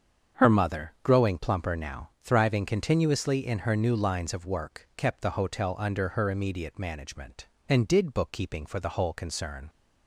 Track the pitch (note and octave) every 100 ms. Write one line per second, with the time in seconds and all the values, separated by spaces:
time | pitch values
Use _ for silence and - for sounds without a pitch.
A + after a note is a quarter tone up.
0 | _ _ _ - A#2+ G#2 E2+ D#2+ D#2+ _
1 | - B2+ A2+ F2 - F#2+ F#2 E2+ D2+ -
2 | - _ - A#2+ A2 G#2 G2 G#2 - D#3+
3 | D#3+ C#3+ - C3+ B2+ G#2+ A#2 G#2+ A#2 A#2
4 | G2+ F2+ F2 F#2 F2 F2+ D#2 - _ -
5 | C3+ - G2+ - F#2+ - F#2+ F#2 G#2 G2+
6 | F#2 - G2+ G2 G2 F#2 D#2+ - F2+ D#2+
7 | F2 - C2 - - _ - C3 A2 F#3
8 | F3+ G#2 F2 - F#2 E2 D2+ G2 E2+ -
9 | F2 - E2+ - D#2 C#2 D2 _ _ _